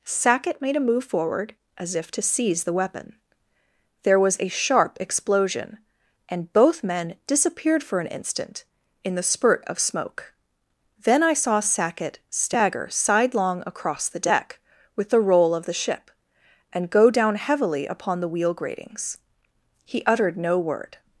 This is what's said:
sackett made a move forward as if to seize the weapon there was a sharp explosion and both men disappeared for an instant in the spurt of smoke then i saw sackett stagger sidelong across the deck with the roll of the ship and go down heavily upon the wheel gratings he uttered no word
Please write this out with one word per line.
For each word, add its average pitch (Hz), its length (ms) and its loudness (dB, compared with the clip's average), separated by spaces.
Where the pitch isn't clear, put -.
sackett - 580 0
made 277 140 -4
a 294 60 0
move 247 220 0
forward 185 520 -4
as 180 180 -8
if 160 160 -6
to - 100 -6
seize 214 420 0
the 175 100 -4
weapon 185 420 -4
there 190 160 6
was 190 200 4
a 190 80 -2
sharp 185 520 0
explosion 196 800 -2
and 175 260 -8
both 277 300 6
men 175 320 -6
disappeared 311 560 0
for - 160 -4
an 165 80 -4
instant - 580 -10
in 185 120 -4
the 180 80 -4
spurt - 420 2
of - 140 -8
smoke - 540 -6
then - 240 4
i 330 100 2
saw 226 260 0
sackett 170 600 -4
stagger - 600 0
sidelong 208 760 0
across - 440 -6
the 208 100 -8
deck - 400 0
with 202 140 -4
the 233 100 4
roll 180 340 4
of 165 120 -6
the 175 80 -6
ship - 380 -6
and 180 160 -4
go 220 220 8
down 220 240 0
heavily 208 500 -2
upon - 360 -6
the 175 60 -4
wheel 170 260 -2
gratings - 640 -10
he - 220 -8
uttered 214 320 2
no 170 220 -2
word 160 380 -6